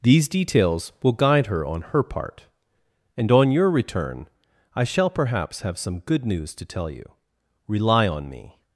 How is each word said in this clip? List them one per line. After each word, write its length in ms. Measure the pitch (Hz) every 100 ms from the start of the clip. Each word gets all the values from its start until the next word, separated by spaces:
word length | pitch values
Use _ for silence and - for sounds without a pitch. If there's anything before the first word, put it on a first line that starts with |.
These 240 | 117 156 151
details 640 | 190 180 127 90 82 - _
will 80 | 131
guide 360 | 117 139 147 123
her 180 | 87
on 160 | 71 82
her 200 | - 151
part, 460 | - - - - _ _ _ _ _ _ _
and 160 | - 113
on 200 | 123 135
your 180 | 143 190
return, 580 | 156 - 95 71 64 73 _ _ _ _
I 80 | -
shall 260 | 123 - 185
perhaps 520 | 180 131 117 78 -
have 160 | 101 87
some 220 | - 87
good 260 | - 156
news 300 | 120 90 76
to 100 | -
tell 240 | - - 82
you. 140 | 64 - _ _ _ _ _ -
Rely 400 | 104 110 113 104
on 220 | 76 69
me." 320 | 64 50 _ _